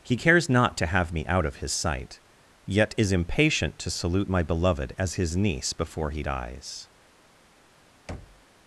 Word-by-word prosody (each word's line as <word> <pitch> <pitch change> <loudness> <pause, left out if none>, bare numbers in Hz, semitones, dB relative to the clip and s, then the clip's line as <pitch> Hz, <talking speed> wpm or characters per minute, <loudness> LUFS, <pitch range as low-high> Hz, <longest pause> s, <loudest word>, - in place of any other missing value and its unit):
He 125 - -1
cares 165 +5 +6
not 125 -2 +4
to 95 - +1
have 90 0 0
me 80 -2 -5
out - - +1
of - - -7
his - - -4
sight: - - -4 0.4
yet 105 +2 +2
is 105 -4 +2
impatient 125 - +2
to - - -5
salute 95 +2 -1
my 90 -2 +1
beloved 85 +2 -1
as 95 -3 -3
his 90 -3 -2
niece 95 -9 -1
before 75 -1 -5
he 75 -1 -7
dies. 65 -3 -8
90 Hz, 160 wpm, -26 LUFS, 80-105 Hz, 0.4 s, cares